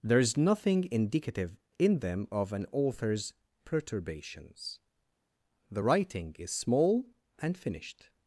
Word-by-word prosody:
There 120 Hz, +2 st, +6 dB
is 120 Hz, -3 st, +4 dB
nothing 190 Hz, +3 st, +4 dB
indicative 110 Hz, -, -1 dB, 0.2 s
in 190 Hz, 0 st, +5 dB
them 95 Hz, -1 st, -4 dB
of 100 Hz, -1 st, -2 dB
an 100 Hz, -1 st, -3 dB
author's 110 Hz, -6 st, -1 dB, 0.3 s
perturbations. 100 Hz, -, -6 dB, 0.9 s
The 100 Hz, 0 st, -4 dB
writing 120 Hz, -, +1 dB
is -, -, -7 dB
small 170 Hz, -, +3 dB, 0.3 s
and 165 Hz, +4 st, -2 dB
finished. 185 Hz, -, -9 dB
120 Hz, 115 wpm, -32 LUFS, -, 0.9 s, There